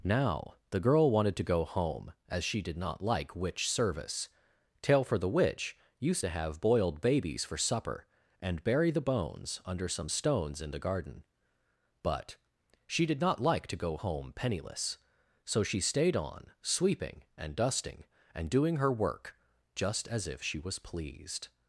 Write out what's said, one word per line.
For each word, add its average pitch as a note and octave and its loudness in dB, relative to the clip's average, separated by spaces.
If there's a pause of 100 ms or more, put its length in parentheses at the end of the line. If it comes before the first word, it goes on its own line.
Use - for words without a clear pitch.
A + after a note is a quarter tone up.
Now G2 2 (160)
the G2 2
girl C#3 6
wanted G#2 6
to - -2
go E2+ 4
home D2+ -2 (140)
as F2 -2
she A2 -2
did E2 -4
not F2 -4
like F#2+ -2
witch F2 -2
service; - -2 (520)
tail C#3 6
for A#2+ 0
the F#2 0
witch C3 0 (220)
used E3+ 0
to F#2 -2
have D#2+ -2
boiled G2 4
babies G#2 0
for - -6
supper, - -4 (340)
and F2+ -2
bury D#3 4
the D#3 0
bones D2+ -2
under F#2 -4
some D#2 -4
stones D#2+ 0
in D2 -6
the C#2+ -6
garden. F#2 -4 (800)
But - -2 (480)
she - 2
did D3+ 0
not F3 2
like D#3 2
to - -4
go E2 -2
home D2 -4
penniless; - -4 (460)
so - 0
she G2 0
stayed D3 2
on, - -6 (100)
sweeping, - 0 (140)
and D2+ -8
dusting, - -2 (300)
and D#2+ -4
doing D3+ 4
her C#3 2
work, G#2 -2 (380)
just - -2
as A2 -2
if C2+ -8
she - -4
was F2+ -6
pleased. - -10 (200)